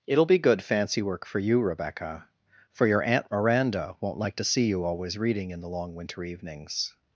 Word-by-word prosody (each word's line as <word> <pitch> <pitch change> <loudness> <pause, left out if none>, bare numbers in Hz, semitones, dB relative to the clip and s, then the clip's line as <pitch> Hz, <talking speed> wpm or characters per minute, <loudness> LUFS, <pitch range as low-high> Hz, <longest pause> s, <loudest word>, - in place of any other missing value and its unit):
"It'll 155 +4 +5
be 185 +2 +6
good 115 - +4
fancy 105 +2 0
work 95 -3 -5
for 105 - -3
you, 115 +5 +3
Rebecca; - - -5 0.4
for 120 - +3
your 105 -1 +4
aunt 120 +2 +2
Miranda 115 0 +1
won't - - -4
like - - -4
to - - -3
see 125 - +3
you 95 -5 0
always 85 +2 -4
reading 105 -5 -1
in 85 -1 -10
the 85 - -11
long 90 -1 -7
winter 85 +1 -10
evenings. 85 -4 -6
100 Hz, 200 wpm, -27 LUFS, 90-115 Hz, 0.4 s, be